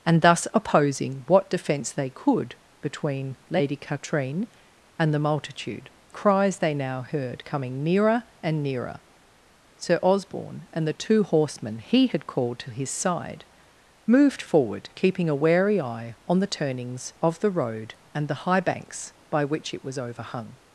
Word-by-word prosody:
And 165 Hz, 0 st, +6 dB
thus 170 Hz, 0 st, +7 dB
opposing 140 Hz, -9 st, +2 dB
what 195 Hz, +2 st, +6 dB
defence 170 Hz, -, -2 dB
they 140 Hz, -2 st, -4 dB
could 260 Hz, -, 0 dB, 0.3 s
between 135 Hz, -3 st, -5 dB
Lady 140 Hz, 0 st, +1 dB
Katrine 145 Hz, -, -4 dB, 0.5 s
and 160 Hz, -2 st, +3 dB
the 150 Hz, -, +1 dB
multitude, 150 Hz, -2 st, -4 dB, 0.2 s
cries 195 Hz, -2 st, +3 dB
they 165 Hz, -6 st, +1 dB
now 130 Hz, -2 st, -4 dB
heard 135 Hz, -4 st, -6 dB
coming 135 Hz, -2 st, -5 dB
nearer 215 Hz, +8 st, +3 dB, 0.2 s
and 155 Hz, -3 st, -1 dB
nearer, 130 Hz, -4 st, -5 dB, 0.8 s
Sir 170 Hz, -, +2 dB
Osborne 185 Hz, -3 st, 0 dB
and 165 Hz, -1 st, -2 dB
the 155 Hz, -, 0 dB
two 220 Hz, +6 st, +3 dB
horsemen 150 Hz, -, 0 dB
he 245 Hz, -, +4 dB
had 170 Hz, -, -4 dB
called 120 Hz, -3 st, -3 dB
to -, -, -11 dB
his 130 Hz, +2 st, -6 dB
side, 180 Hz, -3 st, -3 dB, 0.6 s
moved 265 Hz, +4 st, +6 dB
forward, -, -, +1 dB
keeping 185 Hz, -3 st, +1 dB
a 150 Hz, -, +2 dB
wary 180 Hz, +7 st, +4 dB
eye 115 Hz, -4 st, -8 dB
on 175 Hz, +2 st, +4 dB
the 200 Hz, -, +1 dB
turnings 125 Hz, -8 st, -5 dB
of 165 Hz, 0 st, +1 dB
the 210 Hz, -, +3 dB
road 115 Hz, -, -4 dB, 0.2 s
and 150 Hz, 0 st, -3 dB
the 150 Hz, -4 st, -5 dB
high 185 Hz, +1 st, +3 dB
banks 175 Hz, -, -4 dB, 0.2 s
by 150 Hz, -2 st, +2 dB
which 155 Hz, +2 st, -4 dB
it -, -, -10 dB
was 135 Hz, +1 st, -8 dB
overhung. 120 Hz, -2 st, -9 dB
150 Hz, 155 wpm, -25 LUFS, 135-180 Hz, 0.8 s, thus